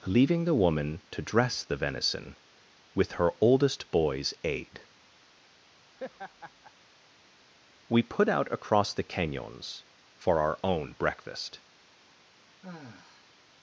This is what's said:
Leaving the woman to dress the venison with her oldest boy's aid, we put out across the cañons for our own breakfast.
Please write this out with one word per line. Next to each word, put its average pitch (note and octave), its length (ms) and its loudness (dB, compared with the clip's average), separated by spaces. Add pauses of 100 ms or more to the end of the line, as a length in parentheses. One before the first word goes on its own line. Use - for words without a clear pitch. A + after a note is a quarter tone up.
Leaving D3 380 4
the E3+ 100 2
woman D#2+ 440 2 (120)
to - 100 -8
dress A2+ 440 0
the D2 120 -4
venison C#2 600 -4 (600)
with F#2+ 180 2
her G#2 180 2 (100)
oldest C3 500 2
boy's D2 420 0 (120)
aid, C#2 360 -6 (3000)
we A#2 140 4
put G#3 260 0
out D3+ 240 0
across G#2 400 2
the G2+ 100 -4
cañons C2 840 -6 (340)
for E2+ 220 2
our D#2 220 2
own D#2+ 360 -2
breakfast. - 600 -6 (2000)